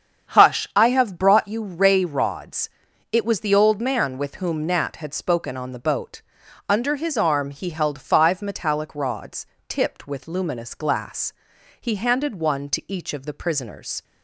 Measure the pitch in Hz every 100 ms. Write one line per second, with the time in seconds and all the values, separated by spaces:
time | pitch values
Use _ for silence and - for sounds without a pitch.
0 | _ _ _ 220 165 - - 196 233 262
1 | 233 175 190 208 - 220 208 170 196 190
2 | 175 143 110 82 73 - - _ _ _
3 | _ 233 214 220 208 202 214 202 247 262
4 | 139 131 143 - 180 160 156 175 127 -
5 | 151 - - 139 - 127 127 123 156 131
6 | - - _ _ - - - 214 254 285
7 | 320 247 170 147 139 143 180 156 151 143
8 | - 165 160 180 202 196 160 151 151 147
9 | 135 107 78 - - _ _ - 240 -
10 | - 139 - 180 180 120 117 - 151 117
11 | 104 - - _ _ _ _ _ - 202
12 | 240 254 285 196 160 139 143 - - 190
13 | - 143 135 - 175 147 117 76 - -
14 | _ _